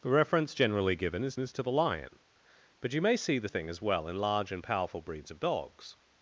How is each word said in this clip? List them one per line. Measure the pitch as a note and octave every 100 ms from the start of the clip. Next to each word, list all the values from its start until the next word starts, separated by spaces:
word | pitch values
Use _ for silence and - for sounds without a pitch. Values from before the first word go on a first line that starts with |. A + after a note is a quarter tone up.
The | B2+
reference | C#3+ D3+ E3+ D3+
generally | - A#2+ G#2 F#2+
given | F2 F2 F2
is | C3+ B2+
is | C3
to | -
the | B2+
lion, | C#3 D#3+ E2 B1+ - _ _ _ - _ _
but | B2
you | D3
may | G3 A#3+
see | - C3+
the | G#2
thing | F#2+ D#2+
as | F2
well | G#2+ F2+ D#2+
in | F#2
large | G#2 G#2 G2
and | F#2
powerful | - G2+ F2 F2
breeds | D#2+ D#2 -
of | D#2+
dogs. | F3 A#2+ C2+ - - - _ _